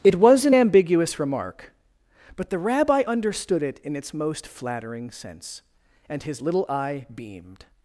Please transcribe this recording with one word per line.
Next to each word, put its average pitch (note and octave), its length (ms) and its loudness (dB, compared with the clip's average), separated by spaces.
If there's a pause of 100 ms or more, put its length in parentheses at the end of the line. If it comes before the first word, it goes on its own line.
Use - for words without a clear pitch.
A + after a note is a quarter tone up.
It F#3+ 120 6
was A#3+ 300 6
an C#4 100 6
ambiguous F3+ 640 4
remark, B2+ 540 -6 (640)
but F#3 120 -8
the F#3 80 -4
Rabbi C#4 460 2
understood G#3 600 -2
it C#3 200 -6
in D3 120 -6
its - 180 -10
most D3+ 320 -6
flattering A#2+ 640 -10
sense, - 540 -18 (440)
and D3 140 -8
his C3 220 -10
little E3+ 260 -2
eye C#3 460 -6
beamed. F#2+ 520 -16 (180)